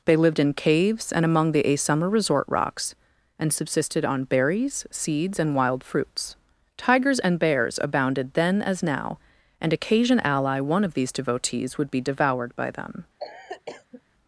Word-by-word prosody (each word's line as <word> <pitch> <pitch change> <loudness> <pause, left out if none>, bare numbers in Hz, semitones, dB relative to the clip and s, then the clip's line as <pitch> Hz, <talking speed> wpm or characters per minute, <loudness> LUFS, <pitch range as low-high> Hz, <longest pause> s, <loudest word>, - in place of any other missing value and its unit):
They 165 - +6
lived 160 0 +3
in 145 -1 +3
caves 175 +10 +1
and 165 - +1
among 160 -1 +3
the 150 -2 +2
A 140 - +3
Summer 150 +4 +1
Resort 195 -10 +2
rocks - - -2 0.4
and 155 -1 0
subsisted 160 0 -1
on 135 -2 -2
berries, 155 - 0
seeds, 170 +5 -3
and 155 -4 0
wild 130 0 +1
fruits. - - -4 0.4
Tigers 260 +1 +3
and 180 -5 +1
bears 155 -5 +1
abounded 135 -2 -1
then 180 +5 +2
as 190 -3 -3
now 150 -8 -3 0.4
and 160 0 -1
occasion 235 - +3
ally 135 -1 0
one 160 +9 +1
of 190 -7 -2
these 130 -1 -2
devotees 125 -1 -3
would 150 -2 -3
be 130 - -2
devoured 130 -2 -1
by 65 0 -4
them. - - -12
155 Hz, 160 wpm, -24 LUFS, 135-175 Hz, 0.4 s, They